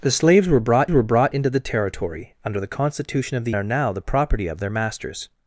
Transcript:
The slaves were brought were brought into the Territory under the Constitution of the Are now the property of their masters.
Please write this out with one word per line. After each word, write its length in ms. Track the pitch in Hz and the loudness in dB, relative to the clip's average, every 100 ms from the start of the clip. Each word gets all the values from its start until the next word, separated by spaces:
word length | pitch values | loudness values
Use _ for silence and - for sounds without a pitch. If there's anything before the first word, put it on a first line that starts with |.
The 80 | 139 | 0
slaves 380 | - 160 190 180 | 2 6 6 6
were 120 | 135 | 2
brought 320 | 113 120 151 | 4 2 4
were 120 | 156 | 2
brought 320 | 113 117 135 | 4 2 2
into 160 | 139 135 | 0 0
the 120 | 131 | -2
Territory 760 | - 117 101 - 92 80 - _ | -2 -2 -2 -4 -6 -8 -14 _
under 160 | 107 101 | -6 -4
the 80 | 98 | -6
Constitution 720 | - 147 - 143 139 - 131 | -4 -4 -4 -4 -4 -2 -4
of 80 | 117 | -2
the 60 | 104 | -2
Are 80 | |
now 300 | 101 127 131 | -2 -2 -2
the 80 | 92 | -4
property 460 | - 135 147 - 87 | -2 -2 0 -2 -2
of 100 | 80 | -4
their 120 | 98 | -4
masters. 600 | 110 110 - - - - _ | -2 -4 -6 -12 -12 -16 _